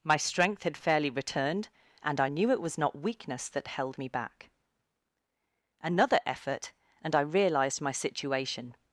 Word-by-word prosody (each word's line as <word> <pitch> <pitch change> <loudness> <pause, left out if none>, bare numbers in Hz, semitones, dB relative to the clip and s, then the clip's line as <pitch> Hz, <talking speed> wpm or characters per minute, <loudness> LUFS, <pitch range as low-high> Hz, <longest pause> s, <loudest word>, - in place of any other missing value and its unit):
My 155 - +5
strength 180 +6 +2
had 170 -4 -2
fairly 150 -3 +3
returned, 140 - -2 0.3
and 145 -2 0
I 135 - +3
knew 180 - +2
it 260 - +3
was 165 -2 -4
not 145 -2 0
weakness 200 - -5
that 140 - -5
held 135 0 -5
me 135 -1 -7
back. - - -7 1.3
Another 185 - +5
effort, - - -4 0.3
and 160 0 -4
I 150 - +7
realized 145 -4 +3
my 140 -2 -1
situation. 130 -2 -3
150 Hz, 155 wpm, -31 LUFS, 135-175 Hz, 1.3 s, I